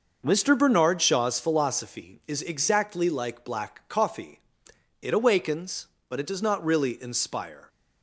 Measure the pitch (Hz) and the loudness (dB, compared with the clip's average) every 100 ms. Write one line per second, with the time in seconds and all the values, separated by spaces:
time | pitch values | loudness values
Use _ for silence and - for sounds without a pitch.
0 | _ _ 127 214 - 269 277 196 160 180 | _ _ 0 2 4 4 6 6 4 4
1 | - 139 120 - 165 156 143 - 107 - | 2 4 2 -2 0 2 2 -2 -8 -14
2 | 87 - - 147 160 143 175 208 208 175 | -16 -20 -8 -8 -6 -4 0 0 0 -2
3 | 175 139 120 117 - 113 104 - _ 214 | -2 -2 -4 -8 -8 -6 -6 -12 _ -2
4 | 214 - 80 - _ _ - _ _ _ | 0 -2 -14 -18 _ _ -20 _ _ _
5 | 120 185 240 196 - 151 185 - - _ | -2 2 4 2 0 -6 -6 -12 -14 _
6 | _ 127 143 190 214 196 160 160 135 113 | _ -6 -4 -2 -2 0 0 2 0 -4
7 | 123 117 - 117 87 73 - _ _ _ | -6 -6 -4 -6 -8 -14 -20 _ _ _